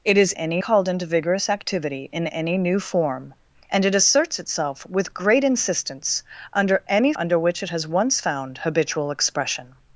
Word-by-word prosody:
It 205 -1 +4
is 200 -3 +5
any 165 +3 -3
called 200 -1 +2
into 180 0 -3
vigorous 170 +3 0
activity 170 -9 -4
in 170 0 -4
any 165 +3 -2
new 185 +1 +1
form, 140 -8 -3 0.3
and 195 0 +2
it 195 - +2
asserts 280 - +5
itself 145 -4 -4
with 190 0 -2
great 215 +9 +3
insistence 185 - 0 0.3
under 195 -1 +2
any 225 +9 +3
under 170 0 +1
which 175 +3 -1
it 195 - -5
has 165 -2 -4
once 200 +11 +2
found 135 -3 -5
habitual 155 -2 -1
expression. 135 -3 -1
175 Hz, 170 wpm, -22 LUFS, 155-195 Hz, 0.3 s, is